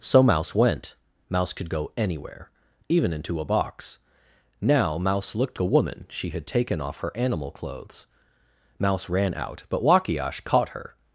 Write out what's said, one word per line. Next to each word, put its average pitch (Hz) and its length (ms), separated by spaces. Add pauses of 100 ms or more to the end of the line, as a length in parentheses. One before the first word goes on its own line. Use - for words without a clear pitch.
So 131 200
Mouse 85 320
went. 107 400 (340)
Mouse 90 240
could 85 160
go 78 260
anywhere, 90 540 (400)
even 139 240
into 78 260
a 78 60
box. - 540 (600)
Now 104 380
Mouse 95 380
looked 123 240
a 92 120
woman; 120 380
she - 220
had 78 160
taken 107 340
off 71 200
her - 140
animal 104 360
clothes. - 560 (720)
Mouse 98 300
ran 95 260
out, 58 340
but - 140
Wakiash 98 600
caught 123 260
her. - 260 (200)